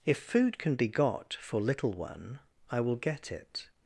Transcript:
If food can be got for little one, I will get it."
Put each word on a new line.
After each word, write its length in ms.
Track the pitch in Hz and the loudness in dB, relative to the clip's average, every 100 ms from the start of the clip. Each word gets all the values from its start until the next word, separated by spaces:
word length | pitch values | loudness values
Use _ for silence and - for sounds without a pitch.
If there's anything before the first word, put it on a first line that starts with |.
If 120 | - 143 | 2 0
food 420 | - 233 254 - | 2 4 4 2
can 180 | 160 131 | -2 2
be 120 | 117 | 2
got 480 | - 139 101 - - | 4 2 2 -6 -12
for 200 | - 110 | -2 0
little 320 | 107 135 120 | 2 0 -2
one, 460 | 90 78 78 92 135 _ _ - | -2 -8 -8 -12 -12 _ _ -4
I 100 | 120 | -2
will 160 | 120 120 | 0 0
get 340 | 156 147 - | -2 -4 -8
it." 380 | 82 - - - _ | -10 -8 -12 -12 _